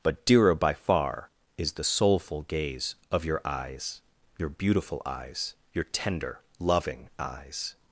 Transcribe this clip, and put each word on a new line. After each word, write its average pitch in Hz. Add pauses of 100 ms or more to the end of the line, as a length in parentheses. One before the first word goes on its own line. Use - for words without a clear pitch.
But 80
dearer 110
by 78
far 71 (280)
is 85
the -
soulful 92
gaze 76 (160)
Of 82
your 78
eyes, 65 (360)
your 78
beautiful 95
eyes 64 (180)
Your -
tender, 76 (200)
loving 85
eyes. 67 (180)